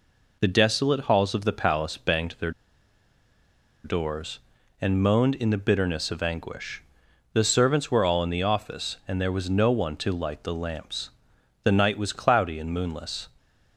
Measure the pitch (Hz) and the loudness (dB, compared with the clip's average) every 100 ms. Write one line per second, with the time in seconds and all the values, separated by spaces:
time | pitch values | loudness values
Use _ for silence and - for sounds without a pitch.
0 | _ _ _ _ 98 95 110 - 139 139 | _ _ _ _ 2 4 2 2 0 0
1 | - 104 98 107 101 - 92 78 78 - | 2 2 2 0 -2 0 0 0 -2 -4
2 | - 80 82 - 85 - _ _ _ _ | -2 -2 -2 -6 -8 -8 _ _ _ _
3 | _ _ _ _ _ _ _ _ - 90 | _ _ _ _ _ _ _ _ -4 -4
4 | 78 78 82 - _ _ _ _ 98 95 | -2 -6 -10 -14 _ _ _ _ 0 2
5 | 101 107 131 135 113 104 98 98 92 82 | 4 4 2 0 -2 0 2 2 2 -2
6 | - 85 85 82 - - - - _ _ | -4 -4 -4 -4 -10 -12 -12 -14 _ _
7 | _ _ _ 113 107 - 127 147 - 117 | _ _ _ 0 2 2 2 2 0 2
8 | 92 87 85 87 98 107 - - - - | 2 2 0 0 0 -2 -4 -10 -10 -10
9 | - 95 92 95 90 95 113 120 82 76 | -6 -2 0 -2 0 2 4 2 -2 -4
10 | 98 90 80 76 - 85 85 78 - - | -4 -2 -4 -6 -6 -6 -6 -8 -10 -14
11 | - _ _ _ _ _ 110 101 101 104 | -14 _ _ _ _ _ 2 4 4 0
12 | 101 - - 120 87 78 80 87 90 78 | -6 0 4 4 2 -4 -4 -4 -4 -6
13 | - - - _ _ _ _ | -10 -12 -14 _ _ _ _